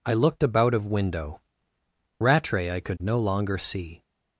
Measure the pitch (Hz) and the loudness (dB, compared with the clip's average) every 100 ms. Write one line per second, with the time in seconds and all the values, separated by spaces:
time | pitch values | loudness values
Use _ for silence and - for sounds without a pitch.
0 | - 113 151 - 139 110 120 113 104 104 | 0 2 2 2 0 4 4 2 0 0
1 | 95 85 76 - _ _ _ _ _ _ | 0 -2 -8 -12 _ _ _ _ _ _
2 | _ _ 117 156 - 101 87 90 - 92 | _ _ 2 2 2 -2 -2 -4 -4 -4
3 | 95 120 104 98 101 98 - 98 82 85 | -2 0 0 0 -2 -2 -4 -6 -10 -16
4 | _ _ _ | _ _ _